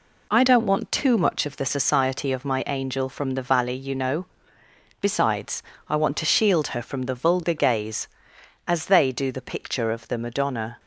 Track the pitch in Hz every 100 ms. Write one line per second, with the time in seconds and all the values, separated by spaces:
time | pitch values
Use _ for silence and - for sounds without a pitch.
0 | _ _ _ 220 254 240 208 196 - -
1 | 269 226 160 - 147 - 143 143 - 143
2 | 131 135 139 131 139 131 - 139 135 135
3 | 131 - 135 131 127 131 123 131 135 135
4 | 131 151 185 _ _ _ _ _ _ _
5 | 202 - 120 104 - - - - - 151
6 | 151 151 151 - 214 175 143 127 - 131
7 | 123 123 170 180 170 160 135 113 107 -
8 | - _ _ - - _ - 170 - 185
9 | 135 127 135 127 - - - - 113 113
10 | - 117 117 127 139 123 110 113